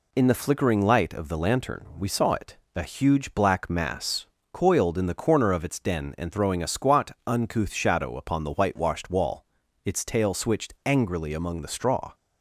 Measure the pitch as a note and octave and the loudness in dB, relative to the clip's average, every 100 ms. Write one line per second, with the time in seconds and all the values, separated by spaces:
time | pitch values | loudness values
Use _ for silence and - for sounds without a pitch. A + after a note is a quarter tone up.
0 | _ - B2+ A#2 - C#3+ C3 G#2 G2+ A#2+ | _ 2 4 4 0 2 4 4 6 4
1 | E2 - D#2 D#2+ E2+ B2+ - A#1 B1 D#2+ | 2 -4 -6 -2 0 0 -2 -12 -12 -8
2 | G2 - D#3 D#2+ - - _ F2+ - - | -6 0 0 0 -6 -20 _ -8 -8 0
3 | C#3 C#3 - - G2+ F#2 - F2 D2 - | 2 2 0 2 2 2 0 -2 -2 -4
4 | - - - _ _ - F3+ E3 F2+ E2+ | -6 -6 -8 _ _ 2 4 6 4 0
5 | F#2 E2 - D#3 G#2+ F2+ E2 - G#2 E2+ | -2 -2 2 4 4 0 -2 -6 -4 -4
6 | C#2+ - E2+ G2+ G2 F2+ D#2+ - C3 C#3+ | -4 -8 -6 -2 0 0 -2 -2 2 2
7 | - - - A#2+ A#2 A#2 G2 - G#2+ E2+ | 0 -10 -4 -2 0 -2 -2 -2 0 0
8 | C2+ B1 - E2 D2+ D2 G2 - E2 D2+ | -2 -8 -6 -4 -4 0 0 0 -2 -2
9 | - F2+ D2+ - _ _ _ _ - - | -2 -2 -2 -4 _ _ _ _ -6 -6
10 | - A#2 G#2 F#2 A#2 G#2 - - C3+ C#3+ | -2 0 0 0 -2 -2 -4 -8 0 2
11 | G#2 F2 D#2 D#2 F2 E2+ D2 - A#2+ B2 | 2 -2 -4 -4 -4 -6 -8 -4 -2 -2
12 | - _ _ _ | -6 _ _ _